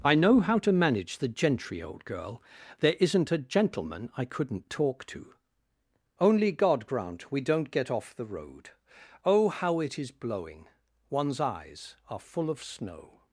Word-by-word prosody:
I 145 Hz, +1 st, +7 dB
know 200 Hz, +11 st, +8 dB
how 225 Hz, +1 st, +3 dB
to 205 Hz, -, +3 dB
manage 135 Hz, -, +2 dB
the 135 Hz, -, -1 dB
gentry, 115 Hz, -, -1 dB
old 85 Hz, -, -13 dB
girl. -, -, -9 dB, 0.4 s
There 155 Hz, +1 st, +5 dB
isn't 180 Hz, -3 st, +3 dB
a 165 Hz, -, +3 dB
gentleman 125 Hz, -, -1 dB
I 130 Hz, -, -2 dB
couldn't 120 Hz, -8 st, -6 dB
talk 140 Hz, -4 st, -2 dB
to. -, -, -15 dB, 0.8 s
Only 210 Hz, +2 st, +5 dB
God 120 Hz, -, +2 dB
grant 110 Hz, -3 st, -7 dB
we 140 Hz, -, 0 dB
don't 155 Hz, 0 st, 0 dB
get 130 Hz, -, -1 dB
off -, -, -4 dB
the 120 Hz, -, -8 dB
road. 75 Hz, -9 st, -13 dB, 0.5 s
Oh, 205 Hz, +3 st, +6 dB
how 170 Hz, -4 st, -1 dB
it 150 Hz, -1 st, -4 dB
is 135 Hz, -3 st, -7 dB
blowing! 95 Hz, -, -9 dB, 0.4 s
One's 140 Hz, -1 st, -1 dB
eyes -, -, -6 dB
are -, -, -9 dB
full 165 Hz, -2 st, -5 dB
of 155 Hz, -5 st, -4 dB
snow." -, -, -12 dB
145 Hz, 165 wpm, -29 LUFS, 120-170 Hz, 0.8 s, know